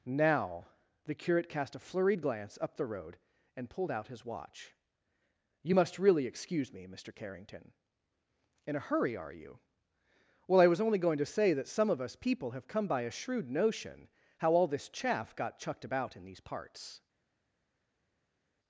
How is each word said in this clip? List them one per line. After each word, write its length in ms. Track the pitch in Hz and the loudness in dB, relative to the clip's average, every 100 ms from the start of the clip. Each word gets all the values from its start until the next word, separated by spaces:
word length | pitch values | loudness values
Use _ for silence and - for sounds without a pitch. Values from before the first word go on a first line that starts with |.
Now," 600 | 123 139 156 143 95 87 - _ _ _ | -2 2 4 4 0 -8 -14 _ _ _
The 80 | - | -10
Curate 360 | 147 - 170 170 | -6 0 0 0
cast 260 | 151 135 | -6 -6
a 40 | 135 | -8
flurried 440 | - 185 190 208 | -6 0 2 2
glance 380 | 147 110 104 - | -2 -4 -8 -8
up 160 | 151 - | -8 -4
the 100 | 131 | -4
road, 320 | 101 80 90 _ _ _ - | -4 -8 -16 _ _ _ -12
and 140 | 120 | -10
pulled 200 | - 180 | -6 -4
out 160 | 117 107 | -4 -8
his 180 | 117 | -14
watch. 500 | 117 104 - - - _ _ _ _ _ _ _ _ _ | -10 -10 -10 -18 -20 _ _ _ _ _ _ _ _ _
"You 120 | 151 | 2
must 280 | 190 170 - | 4 4 4
really 260 | 202 165 120 | 4 4 0
excuse 480 | - - 170 127 | -6 -4 -2 -2
me, 120 | 95 92 | -8 -16
Mister 280 | 92 - | -14 -16
Carrington." 580 | - 107 90 101 87 - _ _ _ _ _ _ _ _ _ - | -10 -10 -10 -14 -18 -18 _ _ _ _ _ _ _ _ _ -8
"In 100 | 147 | -6
a 100 | - | -2
hurry, 300 | 311 160 107 | 0 0 -2
are 160 | 78 | -10
you? 280 | 82 71 62 _ _ _ _ _ _ _ _ - | -12 -16 -18 _ _ _ _ _ _ _ _ 4
Well, 120 | 185 | 8
I 80 | 175 | 8
was 140 | 170 | 6
only 160 | 220 208 | 2 2
going 200 | 170 151 | 2 2
to 80 | 143 | 0
say 280 | - 208 | 4 4
that 140 | 139 123 | 4 0
some 220 | - 214 | 0 2
of 120 | 139 | 2
us 140 | 123 - | -2 -4
people 360 | 247 254 131 | -2 0 -2
have 160 | 127 - | -8 -6
come 200 | 214 202 | -4 0
by 140 | 139 | 0
a 80 | 120 | -2
shrewd 400 | - - 254 127 | -6 -4 -4 -2
notion 600 | 139 220 214 - 69 71 _ _ _ | 0 0 0 -10 -14 -20 _ _ _
how 120 | 160 | 4
all 160 | 170 175 | 6 4
this 220 | 139 - | 0 -6
chaff 440 | - 254 156 107 | -6 -2 -2 -4
got 240 | - 117 - | -6 -6 -4
chucked 280 | - 143 | -8 -8
about 320 | 117 131 117 104 | -4 -4 -4 -8
in 80 | |
these 160 | 92 92 | -16 -16
parts. 640 | - 127 - - - - _ _ _ _ _ _ _ _ _ _ _ _ _ _ _ _ | -10 -10 -10 -16 -18 -18 _ _ _ _ _ _ _ _ _ _ _ _ _ _ _ _